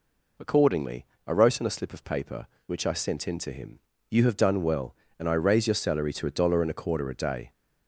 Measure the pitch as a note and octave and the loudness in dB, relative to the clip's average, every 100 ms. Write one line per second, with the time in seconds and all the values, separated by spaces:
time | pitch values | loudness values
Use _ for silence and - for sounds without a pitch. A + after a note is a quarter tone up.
0 | _ _ _ _ - D3 C#3+ F2 C2 B1 | _ _ _ _ 0 4 4 2 -4 -8
1 | - _ - F2 A2+ - A2+ - F#2 - | -12 _ -2 6 6 4 -4 -4 -8 -10
2 | - C#2+ C#2 A#1 A1 _ - F2 E2+ D#2+ | -6 -6 -4 -10 -12 _ -10 -4 -4 -2
3 | - D2+ - E2+ - C2+ G#1+ A1 _ _ | -4 -4 -6 -6 -8 -10 -14 -16 _ _
4 | _ A2+ A#2+ G#2 G2+ G2 E2 D2+ B1+ _ | _ 4 4 4 2 4 0 -2 -4 _
5 | _ _ E2 E2 F2+ A2+ A2 G#2 F#2+ D2+ | _ _ -2 2 4 2 2 -2 -2 -2
6 | D2+ - D2+ - F2 E2+ D#2+ - F2+ D#2+ | -2 -4 -6 0 2 2 0 -4 -4 -4
7 | C2+ B1+ D#2 B1 A#1 _ _ _ | -4 -4 -6 -6 -12 _ _ _